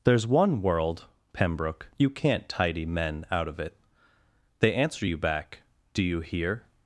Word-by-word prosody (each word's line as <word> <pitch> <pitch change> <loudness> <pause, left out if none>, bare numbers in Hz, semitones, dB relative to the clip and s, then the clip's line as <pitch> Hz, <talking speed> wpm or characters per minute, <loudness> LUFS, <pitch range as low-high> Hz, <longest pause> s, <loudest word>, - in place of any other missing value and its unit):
There's 120 -2 +6
one 145 - +4
world, 80 -3 0 0.3
Pembroke, 80 -2 -2
you 140 -1 +5
can't 140 +1 0
tidy 85 -2 0
men 80 -2 -3
out - - 0
of - - -12
it. - - -7 0.8
They 110 -1 +6
answer 135 -5 0
you 85 -4 0
back 75 0 -3 0.3
do 100 - +2
you 85 -2 -1
hear? 90 +6 -3
90 Hz, 160 wpm, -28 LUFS, 80-120 Hz, 0.8 s, There's